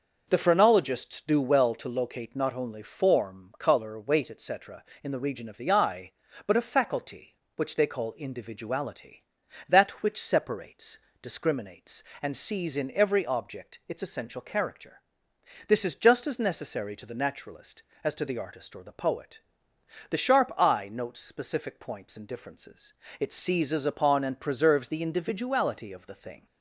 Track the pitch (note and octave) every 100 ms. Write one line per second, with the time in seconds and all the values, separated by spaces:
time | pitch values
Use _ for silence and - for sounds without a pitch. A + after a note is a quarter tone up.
0 | _ _ _ F3 F3 E3+ A3 G#3+ C#3+ B2
1 | - - - D3+ B2+ C#3 B2 A2+ C3 B2
2 | B2 B2+ A#2 C3+ C3+ A#2+ B2 G#2+ G#2 -
3 | F#3+ D3+ F#2+ F#2+ F#2 - - C3+ A2 A2
4 | A2 D3+ B2 A2 - A2 - F2+ _ -
5 | C#3 C3+ C#3+ B2 A2+ G#2 C3+ G#3 C3+ F#2
6 | F#2 _ _ - - G#3 A#3 C#4 A#3 C3+
7 | - - - _ _ - D3+ - D3 -
8 | A2+ - C#3+ A#2+ A2 G#2 A2 C3 C3 -
9 | C2+ - _ _ _ - - F#3 G3+ -
10 | G#3+ - - D#3+ - G#2 - - - -
11 | _ _ B2 - D#3+ C3+ G2 F2 - -
12 | - - C#3+ C#3 - G3+ E3+ C3+ C3+ D#3+
13 | G3+ G3+ D3+ B2 G#2 G2 - - - E3+
14 | F#3+ - A#2 B2 - G#3 D#3 - - -
15 | _ _ _ _ _ - - G#3 F3+ -
16 | A3+ B3 D4+ B3+ G#3+ D#3+ D3 B2 G#2 G#2
17 | G#2+ A#2 C#3 - - D#2+ - - _ _
18 | D#3 - C3+ A#2+ F#2 F#2 - G2 F#2 -
19 | E3+ G#2+ - - _ _ _ _ _ -
20 | - D#3 - C4+ B3+ - E3+ A2+ G2+ A2+
21 | A#2+ - - - - D#3 - _ - G#2
22 | F#2 - G#2 A#2+ - D#2+ - - - _
23 | - - C#3 - - F3+ C#3 D#3 C#3 -
24 | D3 C#3+ C3+ C3 D3+ B2 D#3 C#3+ B2 D#3
25 | E3 E3 D#3+ F#3+ B3 C4 E3+ A2 G#2+ F#2
26 | - G2 - D#2 _ _